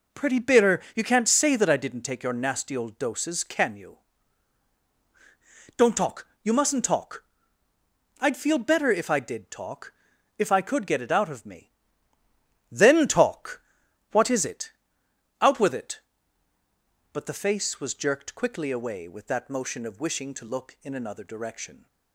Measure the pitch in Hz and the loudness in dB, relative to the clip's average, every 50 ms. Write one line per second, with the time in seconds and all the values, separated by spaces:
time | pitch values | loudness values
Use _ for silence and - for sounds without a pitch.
0 | _ _ _ - - 285 254 247 233 - 269 233 202 196 180 160 - - - 226 | _ _ _ -4 -2 0 0 0 2 6 6 8 8 8 2 2 -2 -8 -6 -6
1 | 214 - 247 254 233 - - - - 302 277 220 208 170 147 131 131 127 117 120 | 0 2 2 2 4 4 2 4 4 2 4 4 4 4 4 2 0 -6 -8 -8
2 | - - 131 117 - 127 123 120 127 135 135 - - - 139 123 117 113 104 _ | -8 -8 -8 -4 -4 -4 -4 -2 -2 -4 -4 -4 -6 -6 -6 -6 -6 -6 -6 _
3 | 139 117 104 - - 165 175 170 - _ - - 185 135 104 101 95 87 - _ | -6 -4 -4 -4 -8 -6 -6 -8 -8 _ -2 -2 -2 -2 -2 -12 -18 -20 -20 _
4 | _ _ _ _ _ _ _ _ _ _ _ _ _ _ _ _ _ _ _ _ | _ _ _ _ _ _ _ _ _ _ _ _ _ _ _ _ _ _ _ _
5 | _ _ _ _ _ _ _ _ _ _ - - - - _ - 240 240 196 - | _ _ _ _ _ _ _ _ _ _ -20 -20 -20 -20 _ 4 4 4 4 0
6 | 180 131 - - - _ _ _ _ 208 233 277 285 277 285 254 226 - 170 101 | -2 -2 -2 -8 -20 _ _ _ _ 0 2 2 2 0 0 -2 0 2 0 0
7 | - _ - - _ _ _ _ _ _ _ _ _ _ _ _ _ _ _ _ | 0 _ -18 -18 _ _ _ _ _ _ _ _ _ _ _ _ _ _ _ _
8 | _ _ _ _ 254 285 269 - - 285 311 277 214 - 320 330 294 254 202 175 | _ _ _ _ 0 0 0 0 0 0 0 2 2 2 2 2 4 2 0 0
9 | 156 - 156 143 120 - 123 110 98 _ - - 95 98 135 _ - - _ _ | 0 0 0 0 0 -4 -10 -10 -10 _ -12 -12 -10 -10 -10 _ -16 -20 _ _
10 | _ _ _ _ _ _ _ - 214 - 196 190 180 - 269 285 208 - 156 123 | _ _ _ _ _ _ _ -6 0 2 2 2 2 0 -4 -4 -2 -2 -2 -4
11 | 123 117 156 196 214 165 143 117 _ 104 92 82 - _ _ _ _ _ _ _ | 0 0 0 0 0 -2 -8 -14 _ -16 -18 -18 -20 _ _ _ _ _ _ _
12 | _ _ _ _ _ _ _ _ _ _ _ _ _ _ 120 120 185 240 311 330 | _ _ _ _ _ _ _ _ _ _ _ _ _ _ 4 6 8 8 8 6
13 | 294 - - 175 147 92 - _ _ - - - _ _ _ _ _ _ _ _ | 2 2 4 4 4 4 2 _ _ -16 -16 -16 _ _ _ _ _ _ _ _
14 | _ _ - 214 220 - 254 214 160 - - _ - - _ _ _ _ _ _ | _ _ 2 2 2 2 0 -2 -2 -4 -8 _ -16 -18 _ _ _ _ _ _
15 | _ _ _ _ _ _ _ _ 208 262 277 - 214 170 127 110 - - - - | _ _ _ _ _ _ _ _ 2 2 4 4 0 0 0 -2 -10 -10 -16 -16
16 | _ _ _ _ _ _ _ _ _ _ _ _ _ _ _ _ _ _ _ _ | _ _ _ _ _ _ _ _ _ _ _ _ _ _ _ _ _ _ _ _
17 | _ _ _ 147 - - 139 - - 202 208 202 - - - - 147 123 - _ | _ _ _ -8 -8 -8 -10 -4 -2 -2 -2 -2 -4 -6 -6 -6 -8 -8 -6 _
18 | 180 143 139 139 - - _ - - 240 240 - 156 139 127 120 117 120 107 92 | -2 -2 -2 -2 -8 -18 _ -6 -6 -6 -4 -6 -4 -4 -4 -4 -4 -6 -8 -8
19 | 82 87 90 104 - - 135 120 - - 139 131 127 - - 127 117 113 101 104 | -12 -14 -14 -16 -6 -4 -4 -4 -4 -6 -6 -6 -6 -6 -8 -8 -8 -10 -8 -6
20 | 147 165 - - 139 139 135 - 123 107 127 131 127 - - _ _ 147 135 131 | -6 -4 -4 -6 -8 -10 -12 -14 -10 -8 -8 -8 -8 -12 -20 _ _ -10 -8 -8
21 | 120 107 101 - 98 - 113 107 117 113 - - - - 73 - _ _ _ _ | -8 -8 -10 -12 -14 -14 -10 -10 -10 -10 -10 -12 -14 -14 -16 -20 _ _ _ _
22 | _ _ | _ _